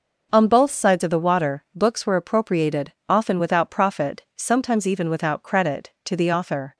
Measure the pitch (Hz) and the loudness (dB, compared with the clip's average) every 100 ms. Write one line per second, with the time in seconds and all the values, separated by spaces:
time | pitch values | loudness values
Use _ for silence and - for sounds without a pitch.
0 | _ _ _ 220 214 233 277 - 202 180 | _ _ _ 2 6 4 4 2 2 2
1 | 170 165 175 180 147 139 _ 175 214 - | 0 0 0 0 0 -4 _ -2 0 0
2 | - 185 - 220 226 175 156 147 143 _ | -2 -2 0 -4 -2 -2 0 -2 -6 _
3 | - 196 220 185 170 175 160 - 196 - | -2 0 0 -2 0 0 0 0 -2 0
4 | 143 - _ - - 240 247 220 190 190 | -6 -6 _ -12 -2 0 2 -2 0 -2
5 | 165 160 160 151 - 190 175 139 - _ | -2 -2 -2 -4 -2 0 0 -4 -12 _
6 | - 175 170 170 180 147 139 | -8 -2 0 -2 -4 -8 -6